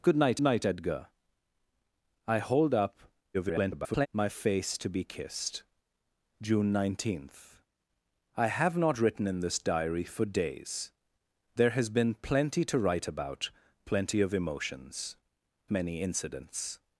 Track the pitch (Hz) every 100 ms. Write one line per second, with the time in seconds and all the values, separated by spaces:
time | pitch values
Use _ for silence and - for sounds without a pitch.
0 | - 151 139 113 143 113 104 87 85 71
1 | - _ _ _ _ _ _ _ _ _
2 | _ _ - 110 104 131 156 120 101 _
3 | - _ _ 95 90 87 98 76 - 147
4 | 143 107 104 - 110 98 - - 101 92
5 | 87 - - - - - _ _ _ _
6 | _ _ _ _ 107 110 104 101 98 95
7 | 117 80 69 - - - _ _ _ _
8 | _ _ _ - 113 117 170 175 160 123
9 | 113 - 101 92 87 - - 82 80 85
10 | 85 - 107 98 82 67 - - - _
11 | _ _ _ _ _ - 120 120 110 110
12 | 117 107 - 139 147 175 160 135 98 87
13 | - 76 69 67 - _ _ _ - 101
14 | 98 107 95 95 85 71 - 65 65 -
15 | - - _ _ _ _ _ 98 87 82
16 | 92 87 76 67 65 - - - _